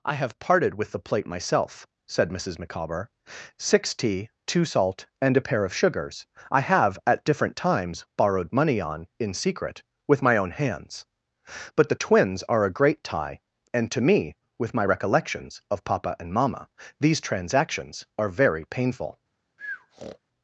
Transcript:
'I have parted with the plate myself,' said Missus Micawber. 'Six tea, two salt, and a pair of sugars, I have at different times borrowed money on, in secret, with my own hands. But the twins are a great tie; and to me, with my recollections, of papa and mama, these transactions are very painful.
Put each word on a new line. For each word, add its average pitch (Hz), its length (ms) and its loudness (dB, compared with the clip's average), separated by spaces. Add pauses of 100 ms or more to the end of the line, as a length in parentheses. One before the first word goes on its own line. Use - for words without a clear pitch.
'I 147 120 -2
have 135 240 -4
parted 170 340 4
with 104 200 -4
the 104 60 -4
plate - 280 -2
myself,' - 580 -2 (220)
said 98 240 0
Missus 92 260 -6
Micawber. 85 540 -8 (440)
'Six - 380 2
tea, 101 380 -2 (160)
two 175 180 2
salt, 95 440 0 (140)
and 135 160 4
a 131 40 6
pair 107 240 0
of 90 100 -6
sugars, 87 500 -2 (280)
I 139 80 4
have 131 440 2
at - 200 2
different 135 320 0
times 92 480 -2 (100)
borrowed 95 380 2
money 135 260 2
on, 80 300 -6 (100)
in 101 160 -4
secret, - 480 -4 (240)
with 139 160 4
my 120 140 6
own 95 140 2
hands. 113 540 -6 (720)
But 156 140 4
the - 100 0
twins 110 460 2
are 110 180 2
a 98 80 2
great - 320 2
tie; 73 380 -6 (340)
and 117 160 0
to - 100 -2
me, 120 360 2 (200)
with - 160 -6
my 107 120 0
recollections, 98 880 -2
of 101 120 -2
papa 90 360 -2
and 87 120 -10
mama, 120 380 -2 (320)
these 151 180 2
transactions 92 840 -2 (140)
are 107 100 0
very 85 380 0
painful. 123 520 -4 (1200)